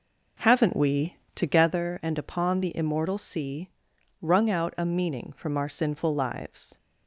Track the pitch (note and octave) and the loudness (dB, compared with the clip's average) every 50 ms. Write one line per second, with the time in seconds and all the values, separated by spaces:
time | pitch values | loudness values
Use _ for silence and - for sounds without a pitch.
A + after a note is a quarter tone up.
0 | _ _ _ _ _ _ _ - - A3 B3 B3 A#3+ - - - D3 C#3 C#3+ C#3+ | _ _ _ _ _ _ _ 0 4 4 6 6 4 2 4 2 2 2 2 0
1 | D3 F3 - _ _ _ _ - E3+ C#3+ - E3 E3 E3+ E3+ F3 E3+ F3 F3 F3 | -2 -2 -6 _ _ _ _ -4 -2 2 4 4 4 4 2 -2 -4 -4 -6 -4
2 | - D#3+ D#3 D3+ D3 - - F3+ F3 F3+ F#3 F#3 F#3 F3+ - - D#3+ D3+ D3+ D#3 | -4 -2 -2 -2 -4 -4 -4 -2 0 0 0 0 -2 -2 -2 -2 -2 0 0 0
3 | D#3+ F3+ F#3+ G#3 - - - E3 C#3+ C#3 C#3 D3+ F#3 _ _ _ _ _ _ _ | 0 -2 -2 -4 -6 -6 -4 -4 -4 -4 -6 -8 -10 _ _ _ _ _ _ _
4 | _ _ _ _ F#3+ D#3+ F3 G3+ A3+ A3 G3 E3+ E3 E3 - - E3+ E3+ E3+ F3+ | _ _ _ _ 2 2 4 4 4 2 2 0 -2 -2 -2 -2 -2 0 0 0
5 | F3+ F3 C#3+ B2 - - D3 - - D#3 D3 C#3+ C#3+ D3 - - E3+ D3+ D3+ - | 0 -2 -2 -4 -8 -10 -14 -8 -6 -2 -2 -2 -2 -4 -2 -2 -2 -2 -2 -2
6 | - D#3+ D3 D3 C3 B2 - - - - _ - - - - _ _ _ _ _ | -2 -2 0 0 -2 -2 -4 -8 -10 -12 _ -16 -18 -18 -20 _ _ _ _ _
7 | _ | _